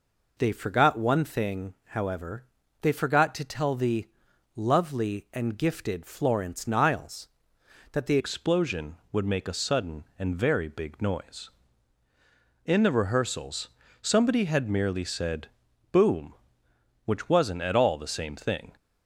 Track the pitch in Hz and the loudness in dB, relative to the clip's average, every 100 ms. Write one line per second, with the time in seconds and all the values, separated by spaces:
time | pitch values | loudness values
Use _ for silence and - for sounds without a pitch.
0 | _ _ _ _ 117 101 107 117 147 117 | _ _ _ _ -2 -2 -2 4 4 4
1 | 113 143 151 - 104 95 95 - _ 110 | 2 2 0 -2 -2 -4 -8 -12 _ -4
2 | 98 92 85 113 _ _ _ _ 156 143 | -2 -4 -6 -10 _ _ _ _ -2 -2
3 | 143 147 156 - 143 - 147 127 127 113 | 2 2 2 -2 -10 -4 -2 0 0 0
4 | - _ _ _ _ - 110 151 165 131 | -6 _ _ _ _ -6 2 2 2 -4
5 | 110 101 _ 131 117 104 160 - - 90 | -2 -4 _ -4 -4 0 -2 -2 -8 -8
6 | - - 143 110 90 87 - 110 151 107 | -10 -2 0 0 -2 -6 -2 2 2 0
7 | - - - _ _ _ _ - - 147 | -8 -18 -18 _ _ _ _ -20 -6 -6
8 | 123 143 - - - 175 160 90 76 82 | 0 0 0 -6 0 2 2 -2 -6 -14
9 | _ 107 98 95 92 87 - 139 90 78 | _ -2 0 0 -2 -6 0 0 -2 -10
10 | - - 95 87 127 131 80 - 78 - | -14 -6 -4 0 0 0 -2 -6 -10 -4
11 | 104 90 - - - _ _ _ _ _ | -2 -2 -8 -20 -20 _ _ _ _ _
12 | _ _ _ _ _ _ - 185 214 120 | _ _ _ _ _ _ 0 4 4 4
13 | 95 127 123 - 67 - - _ _ _ | 2 0 0 -6 -8 -10 -12 _ _ _
14 | - 214 240 240 185 151 117 101 98 92 | 2 2 4 2 2 0 2 2 2 0
15 | 87 - 85 80 - _ _ _ _ 180 | -4 -4 -4 -4 -8 _ _ _ _ 4
16 | 202 85 73 - _ _ _ _ _ _ | 4 2 -6 -20 _ _ _ _ _ _
17 | - 107 - 170 123 87 87 107 123 76 | -4 -4 2 2 2 -2 0 4 4 2
18 | 76 - 78 73 - 92 - _ _ _ | -8 -6 -8 -6 -4 -4 -8 _ _ _